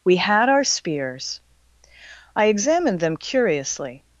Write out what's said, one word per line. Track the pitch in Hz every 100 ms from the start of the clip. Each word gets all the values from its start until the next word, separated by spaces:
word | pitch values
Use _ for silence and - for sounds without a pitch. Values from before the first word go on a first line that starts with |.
We | 185
had | 180 190 208 247
our | 277
spears. | 269 - 175 147 131 127 - - _ _ _ _ _ - - - -
I | 214
examined | 214 208 262 330 330 180
them | 165 160
curiously. | - 262 226 147 135 - 139 131 _ _